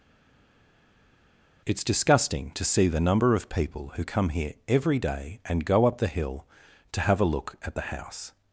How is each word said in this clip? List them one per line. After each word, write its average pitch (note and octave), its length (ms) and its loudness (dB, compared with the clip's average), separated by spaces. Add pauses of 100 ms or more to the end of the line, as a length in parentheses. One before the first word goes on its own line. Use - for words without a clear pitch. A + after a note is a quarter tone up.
(1700)
It's G2+ 160 -2
disgusting F#2 760 2
to - 80 -6
see F#2+ 240 4
the D#2+ 120 2
number G#2+ 340 4
of F#2+ 140 -2
people D2 480 -4
who F2 80 -4
come F#2+ 260 0
here D2+ 220 -4 (160)
every C3+ 300 2
day C#2+ 480 -6
and E2+ 180 0
go G#2+ 220 4
up A#2+ 100 2
the G#2 120 -2
hill C#2+ 380 -4 (460)
to - 80 -4
have G2 220 2
a F2+ 80 4
look D2 340 -4
at - 100 -8
the - 140 -6
house." - 460 -12 (180)